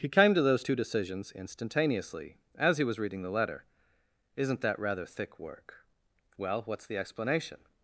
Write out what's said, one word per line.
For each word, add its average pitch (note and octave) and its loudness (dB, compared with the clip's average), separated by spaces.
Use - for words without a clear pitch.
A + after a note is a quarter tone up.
He D3 -4
came G3+ 8
to F3 4
those C3+ 6
two C#3 0
decisions G2 -2
instantaneously, G2 -4
as D#3 2
he D3 2
was A2+ -2
reading G2 -4
the F2+ -6
letter. G2+ -2
Isn't C3 0
that G#2+ 0
rather G2 -2
thick - -10
work?" - -16
"Well, G2 -2
what's G#2+ -8
the A2 -6
explanation?" A2+ -4